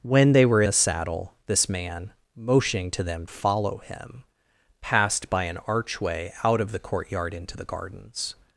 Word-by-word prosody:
When 135 +2 +6
they 130 -2 +8
were 110 -3 +5
the 100 - +2
saddle, 80 -2 +1
this - - +4
man, 90 +1 -7 0.2
motioning 115 -6 +1
to 100 - -3
them 85 -2 -7
follow 100 0 -2
him, 125 +1 -15 0.6
passed 105 0 +2
by 95 0 0
an 85 +1 -6
archway 85 -6 -4
out 115 0 +3
of 110 -1 -3
the 95 - -6
courtyard 85 -1 -5
into 85 +2 -12
the - - -12
gardens. - - -8
100 Hz, 160 wpm, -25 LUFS, 85-115 Hz, 0.6 s, they